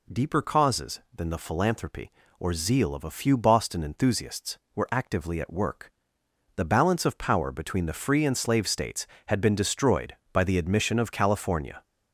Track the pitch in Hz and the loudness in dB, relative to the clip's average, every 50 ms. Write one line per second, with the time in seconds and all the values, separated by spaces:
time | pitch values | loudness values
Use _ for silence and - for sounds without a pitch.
0 | _ - 90 107 131 156 - 151 - - - 156 147 139 117 - 69 57 - - | _ -8 -4 -4 -2 0 0 -2 -2 2 4 4 4 4 2 0 -6 -8 -12 -14
1 | _ _ - - 85 82 82 82 - - 80 82 98 113 113 - - 80 - - | _ _ -10 -6 -6 -4 -4 -6 -6 -6 -2 0 2 0 0 -2 -6 -10 -10 -12
2 | 53 - _ _ _ _ _ _ - 90 87 82 82 92 127 139 104 71 71 71 | -14 -14 _ _ _ _ _ _ -4 -4 -2 -2 0 0 2 2 2 0 -2 -6
3 | 78 80 - - - 135 143 127 104 110 110 113 - - - 87 78 73 76 _ | -10 -10 -12 -2 2 2 2 4 6 6 6 6 2 -2 -6 -4 -4 -6 -2 _
4 | 131 131 110 - 67 - - - _ - - _ _ _ _ 104 107 - 113 127 | 2 2 2 0 -4 -8 -12 -12 _ -12 -14 _ _ _ _ -6 -4 -2 -2 -4
5 | - _ - 90 76 85 85 80 - - 80 87 101 73 - _ - - _ _ | -2 _ -4 -4 -2 -4 -4 -4 -6 -6 -4 -2 -2 -4 -4 _ -18 -20 _ _
6 | _ _ _ _ _ _ _ _ _ _ _ - 92 76 107 117 151 180 185 165 | _ _ _ _ _ _ _ _ _ _ _ -6 0 2 4 4 4 4 2 2
7 | - 156 - _ - - 117 90 71 67 67 73 78 - - 98 87 78 76 - | 0 -2 -2 _ -2 0 0 2 0 -2 -6 -6 -8 -4 -2 -2 -2 -2 -4 -6
8 | - - 139 151 156 143 127 - - - 117 113 101 - - - 71 55 - - | -2 0 2 2 2 2 0 0 0 2 2 2 2 0 -4 -4 -4 -6 -6 -10
9 | - _ - - _ - 107 101 92 107 104 98 101 - - - 139 131 98 69 | -12 _ -16 -20 _ -2 -2 2 2 2 2 2 0 -2 0 2 2 2 2 2
10 | 60 58 - _ _ _ _ 92 92 90 95 90 80 87 98 107 - - 110 117 | 0 -8 -16 _ _ _ _ 2 2 4 2 0 2 2 0 0 2 2 0 0
11 | 117 101 - - 104 98 104 - - - 90 80 71 58 - - _ _ _ _ | 0 -2 0 0 2 2 2 0 0 -2 -2 -2 -2 -6 -12 -16 _ _ _ _
12 | _ _ | _ _